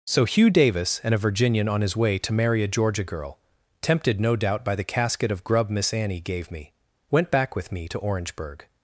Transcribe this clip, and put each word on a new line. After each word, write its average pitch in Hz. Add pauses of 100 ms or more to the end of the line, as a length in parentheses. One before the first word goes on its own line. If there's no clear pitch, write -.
So 131
Hugh 220
Davis 123
and 113
a 113
Virginian 107
on 104
his 101
way 110
to -
marry 113
a 104
Georgia 110
girl, 76 (420)
tempted 131
no 117
doubt 104
by 101
the 95
casket 120
of 98
grub 113
Miss 104
Annie 104
gave 87
me, 78 (360)
went 165
back 131
with 92
me 85
to -
Orangeburg. 87 (180)